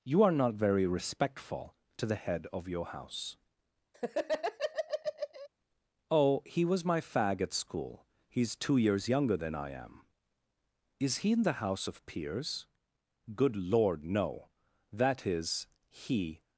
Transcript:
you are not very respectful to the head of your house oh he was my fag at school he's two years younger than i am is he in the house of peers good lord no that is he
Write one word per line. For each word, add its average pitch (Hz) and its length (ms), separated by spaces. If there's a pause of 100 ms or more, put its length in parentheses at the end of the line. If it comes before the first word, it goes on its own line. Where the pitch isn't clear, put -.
you 156 200
are 196 80
not 127 240
very 98 320
respectful - 880 (220)
to 117 100
the 107 80
head 87 360
of 85 160
your 87 200
house - 500 (2750)
oh 139 360
he - 180
was 175 240
my 165 140
fag 98 400
at 87 100
school - 540 (240)
he's 120 260
two 139 220
years 107 320
younger 127 260
than 78 180
i 71 180
am 62 340 (920)
is 135 180
he 214 160
in 233 80
the 165 180
house 98 300
of - 180
peers 85 600 (680)
good 127 220
lord 95 480
no 85 460 (420)
that 127 340
is 85 400 (220)
he 87 560 (140)